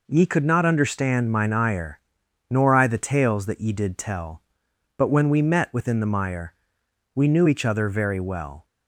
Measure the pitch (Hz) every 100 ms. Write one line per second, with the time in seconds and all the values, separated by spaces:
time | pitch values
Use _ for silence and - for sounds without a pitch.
0 | _ 147 180 160 147 165 170 160 143 -
1 | 135 127 117 110 107 110 113 95 80 -
2 | _ _ _ _ _ 131 135 131 131 110
3 | - 139 127 104 98 - 110 104 101 90
4 | - 92 82 80 _ _ _ _ _ -
5 | 127 147 147 147 151 175 - 123 120 113
6 | 107 101 95 87 85 _ _ _ _ _
7 | _ - 147 160 170 131 120 107 107 104
8 | 104 95 92 90 76 71 _ _